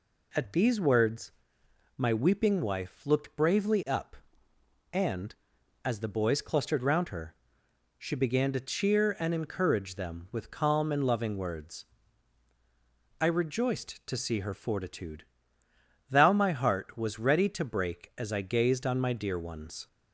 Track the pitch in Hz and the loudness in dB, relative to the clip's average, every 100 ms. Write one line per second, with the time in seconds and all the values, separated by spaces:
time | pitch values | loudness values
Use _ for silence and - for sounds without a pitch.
0 | _ _ _ - 131 165 233 220 156 123 | _ _ _ -4 -2 2 2 2 4 6
1 | 110 113 - _ _ _ _ _ _ - | 4 0 -14 _ _ _ _ _ _ -2
2 | 120 113 143 202 214 196 113 95 92 - | 0 2 2 4 2 2 0 -2 -4 -10
3 | 139 147 - - 156 202 202 214 135 123 | 0 0 0 0 2 2 2 -2 0 -4
4 | - - _ _ _ _ _ _ _ 185 | -4 -20 _ _ _ _ _ _ _ -2
5 | 175 92 101 - _ _ _ _ 131 107 | -2 -2 -6 -12 _ _ _ _ -6 -4
6 | 107 110 107 143 - 151 - 143 131 160 | -2 0 2 2 0 -2 0 0 2 0
7 | 180 90 78 _ _ _ _ _ _ _ | -2 -6 -8 _ _ _ _ _ _ _
8 | - 131 123 127 135 131 131 - 202 208 | -8 -2 0 2 0 -2 -6 -2 2 4
9 | 214 - 165 165 160 - 180 110 95 98 | 2 0 -2 -2 -4 0 2 2 0 -8
10 | 90 85 85 117 - - 151 151 156 147 | -6 -8 -8 -8 -8 -2 0 2 0 0
11 | 131 117 110 98 92 80 78 - - _ | 0 0 -2 -2 -4 -6 -10 -18 -20 _
12 | _ _ _ _ _ _ _ _ _ _ | _ _ _ _ _ _ _ _ _ _
13 | _ _ 160 170 160 214 247 160 - - | _ _ 0 2 -2 0 -2 -2 -8 -16
14 | - 123 - 110 98 95 - 101 90 - | -8 -6 -2 -2 -2 -6 -4 -4 -4 -8
15 | 85 78 - _ _ _ _ _ _ _ | -10 -10 -16 _ _ _ _ _ _ _
16 | _ 135 160 202 196 139 123 95 - - | _ 6 6 6 0 2 2 0 -4 -4
17 | 113 104 120 156 202 202 139 104 90 85 | -4 0 0 2 0 -2 -4 -2 -2 -4
18 | - - 110 104 95 117 123 127 127 127 | -14 -10 -4 -4 -2 2 2 2 -2 -2
19 | 127 117 104 90 82 80 78 - - _ | -2 -2 -2 -4 -4 -10 -12 -14 -18 _
20 | _ | _